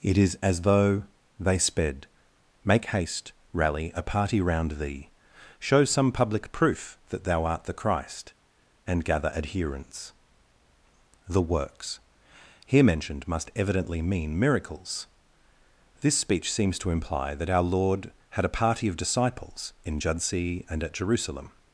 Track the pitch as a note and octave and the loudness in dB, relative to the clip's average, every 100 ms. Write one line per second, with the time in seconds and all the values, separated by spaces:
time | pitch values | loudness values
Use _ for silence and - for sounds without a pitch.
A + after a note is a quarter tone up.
0 | G2 F#2+ F#2+ - G2 F2 F#2+ G2+ G2+ G2 | 4 6 6 4 0 2 4 6 4 2
1 | - _ _ - F#2+ F#2 - - D#2+ C2+ | -4 _ _ -2 0 2 2 2 0 -2
2 | - _ _ _ _ _ G2 A2+ - G2+ | -16 _ _ _ _ _ 2 2 2 -4
3 | E2 - - - _ F2 D#2 D2+ E2 - | -2 -8 -12 -20 _ 0 0 0 -4 -6
4 | - G#2 G2+ G#2+ F2+ E2 E2 D2 D2 C#2 | -2 -2 0 2 2 2 0 -4 -6 -8
5 | D2 _ _ - - - - C3+ C#3 - | -14 _ _ -20 -20 -12 2 4 4 2
6 | C3+ B2 A#2+ G#2+ - - E3 - - - | 0 2 0 0 -6 0 0 0 -8 -18
7 | - - F#2 E2 E2 E2 - F2+ A2 D#2+ | -10 -6 0 0 0 -4 -6 -4 0 -2
8 | C#2 - - _ _ _ _ _ - F2 | -4 -16 -18 _ _ _ _ _ -2 -2
9 | D#2+ D#2 D2+ E2 D2+ F#2+ D#2 C2+ - - | 0 0 0 -4 -6 -4 -4 -6 -12 -16
10 | - _ _ _ _ _ _ _ _ _ | -16 _ _ _ _ _ _ _ _ _
11 | _ _ - F#2 E2 E2 - - - - | _ _ 0 0 2 0 -2 -8 -14 -14
12 | _ _ _ - - - - C3+ B2+ D#2+ | _ _ _ -20 -20 -20 2 6 6 4
13 | - D2 - E2 - - G2 F#2+ F2 E2 | -2 -8 -4 -4 -4 -2 0 0 0 -2
14 | E2+ F#2+ D2+ D#2+ C3 B2 - D2+ - - | 0 -2 -2 0 2 0 -2 -14 -12 -12
15 | - _ _ _ _ _ _ _ _ _ | -12 _ _ _ _ _ _ _ _ _
16 | C#3+ - - F2+ - - G2 F2 F#2 E2 | 0 0 0 0 0 0 0 0 0 -2
17 | - D2 C#2+ D2 E2 F#2 F2 F#2 F#2+ G2 | -2 -4 -4 -4 0 2 2 2 2 0
18 | - - _ - F#2 - A2+ A2+ A2 F2 | -4 -18 _ -2 -2 0 0 2 -2 -2
19 | F2+ - B2 - - - - - - D#2 | -2 0 0 -2 -14 -12 -14 -10 -6 -2
20 | E2+ E2 - F#2 F2 F2 - D#2+ E2 - | 0 0 -2 -2 -2 -4 -4 -4 -4 -4
21 | F#2+ A#2+ - C2+ - _ _ | 0 0 0 -8 -12 _ _